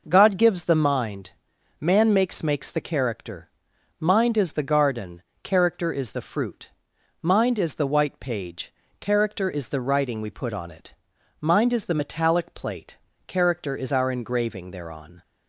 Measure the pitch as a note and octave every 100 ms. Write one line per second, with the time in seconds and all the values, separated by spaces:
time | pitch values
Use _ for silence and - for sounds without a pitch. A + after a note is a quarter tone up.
0 | D#3+ F3+ G#3 F#3+ A3+ F3+ - D#3 D3 C#3
1 | A2 G2 G2 _ _ _ _ _ D3+ G3
2 | A3+ G3+ F#3+ - D#3 D3 - E3 - D#3
3 | B2+ A2 - F2+ - _ _ _ _ _
4 | D#3+ G3+ A#3+ A3 F3+ - C#3 D3+ D3 A#2+
5 | F#2 F2 _ _ - F#3+ F3 - E3+ C#3
6 | B2 B2 - D3+ A2+ - - _ _ _
7 | _ _ E3 G3 B3 A3 E3 - C#3 D3
8 | D3+ _ C3+ G#2+ F2+ F2 - _ _ _
9 | - G#3 G#3 - F#3+ D3 B2+ C#3 B2 C#3
10 | B2+ A2 G#2+ - B2 G2+ E2+ E2 - _
11 | _ _ _ _ D#3 F#3 A#3+ A#3 - D#3
12 | D3 D#3 E3 F3 - - B2 F#2 - -
13 | _ _ - F#3 F3+ E3+ C#3+ C3+ B2 C3
14 | C3 B2+ A#2 B2 A#2 G2+ F2+ F2+ E2+ D#2+
15 | D#2 F2+ _ _